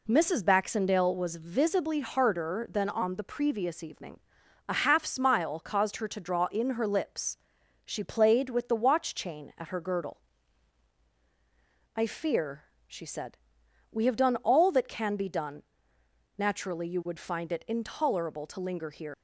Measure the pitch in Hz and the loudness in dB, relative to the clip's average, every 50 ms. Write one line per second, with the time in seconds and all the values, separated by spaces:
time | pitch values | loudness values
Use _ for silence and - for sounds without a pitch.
0 | _ - 220 294 339 - 370 233 170 196 190 190 190 - - 214 196 185 190 185 | _ 4 4 4 4 4 0 2 4 4 4 4 4 0 -2 0 2 4 4 4
1 | 180 180 185 185 180 170 165 165 160 170 170 240 302 330 339 370 277 311 311 294 | 4 2 0 0 -4 -4 -6 -8 -12 -2 2 2 2 4 2 0 0 0 -2 -2
2 | 247 - - 269 262 226 180 175 160 160 180 220 233 - - 208 196 196 - 220 | -4 -2 0 2 2 2 2 0 -2 -2 -4 -4 -6 -2 -2 -2 -2 0 -2 -2
3 | 202 180 185 180 196 - - - 294 294 240 214 180 175 160 - - 151 151 _ | -2 -2 -4 -6 -8 -10 -4 0 0 0 0 0 -2 -4 -4 -6 -12 -12 -12 _
4 | - 139 - - _ _ _ _ _ _ _ _ _ - 185 - - 254 294 320 | -14 -16 -16 -16 _ _ _ _ _ _ _ _ _ -4 -2 0 4 4 2 2
5 | - - - 254 254 262 247 190 165 143 147 160 _ - - 202 214 208 - - | 2 -4 -4 0 2 2 4 2 2 -2 -4 -6 _ -2 0 0 0 0 -2 -6
6 | 226 202 - 214 170 - 180 170 175 - - 214 233 269 247 226 233 214 202 196 | -8 -6 -6 -8 -4 -2 0 0 0 0 0 0 0 0 0 -2 -2 0 0 0
7 | - - _ - - - - _ _ _ _ _ _ _ _ _ _ - - - | 0 -2 _ -8 -8 -8 -8 _ _ _ _ _ _ _ _ _ _ -8 -6 -6
8 | 196 - - 226 220 220 220 247 269 254 226 240 240 - 240 220 220 254 294 330 | -6 -4 4 6 6 6 6 4 2 0 -2 -4 0 0 -2 4 4 4 4 4
9 | - - - - - 185 151 151 143 - - - 165 - 190 175 160 185 180 175 | 0 -4 -8 -6 -8 -8 -8 -10 -12 -14 -12 -12 -8 -6 -6 -6 -2 -2 -2 -2
10 | 151 120 - _ _ _ _ _ _ _ _ _ _ _ _ _ _ _ _ _ | -2 -4 -10 _ _ _ _ _ _ _ _ _ _ _ _ _ _ _ _ _
11 | _ _ _ _ _ _ _ _ _ _ _ _ _ _ _ _ _ _ _ 220 | _ _ _ _ _ _ _ _ _ _ _ _ _ _ _ _ _ _ _ -2
12 | 226 220 - - - 320 269 185 156 143 139 147 _ _ _ _ _ _ - - | -2 -2 -2 -4 -2 0 2 2 0 -2 -8 -12 _ _ _ _ _ _ -16 -14
13 | 175 - - 156 131 120 - _ _ _ _ _ _ _ _ _ _ _ - 220 | -14 -10 -8 -8 -8 -8 -10 _ _ _ _ _ _ _ _ _ _ _ -2 0
14 | 220 254 233 202 262 254 247 - - - 254 302 349 381 294 269 - - - - | 2 2 4 4 2 4 2 2 2 4 6 6 6 6 4 2 0 0 -6 -4
15 | 226 208 208 190 196 185 156 170 151 147 143 147 _ _ _ _ _ _ _ _ | -2 -2 0 -2 -4 -2 -2 -4 -4 -4 -10 -12 _ _ _ _ _ _ _ _
16 | _ _ _ _ _ _ _ - 202 208 196 - - 196 175 165 175 170 175 180 | _ _ _ _ _ _ _ -2 0 0 0 -2 -4 -4 -4 -4 -4 -2 -2 -2
17 | 170 175 175 - - - 175 165 170 160 175 160 - - 226 233 220 - - - | -2 -2 -8 -8 -6 -6 -4 -4 -2 -4 -4 -4 -4 -4 -4 -4 -4 -6 -4 -2
18 | 311 277 208 175 170 160 - 156 151 - - 196 180 185 185 170 156 151 151 - | 0 0 2 0 -2 -4 -6 -8 -10 -8 -8 -6 -4 -4 -4 -6 -6 -10 -10 -10
19 | 160 151 143 _ | -10 -10 -10 _